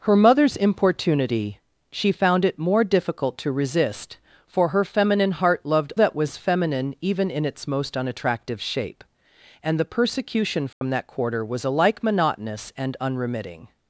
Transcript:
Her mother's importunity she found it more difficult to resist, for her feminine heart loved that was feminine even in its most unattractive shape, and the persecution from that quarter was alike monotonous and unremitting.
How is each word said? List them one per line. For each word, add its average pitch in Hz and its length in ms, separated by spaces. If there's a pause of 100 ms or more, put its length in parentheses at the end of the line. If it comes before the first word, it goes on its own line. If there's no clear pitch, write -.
Her 208 100
mother's 254 420
importunity 143 1000 (320)
she - 200
found 180 320
it 190 140
more 185 260
difficult 175 540
to 147 140
resist, 135 680 (300)
for 175 220
her 196 140
feminine 202 500
heart 175 300
loved 147 320
that 208 200
was 151 220
feminine 151 640
even 190 280
in 147 140
its - 240
most 139 300
unattractive 120 640
shape, - 420 (580)
and 160 160
the 156 140
persecution 220 760
from 131 240
that 127 160
quarter 117 360
was 120 220
alike 160 360
monotonous 156 760
and 135 240
unremitting. 120 680 (220)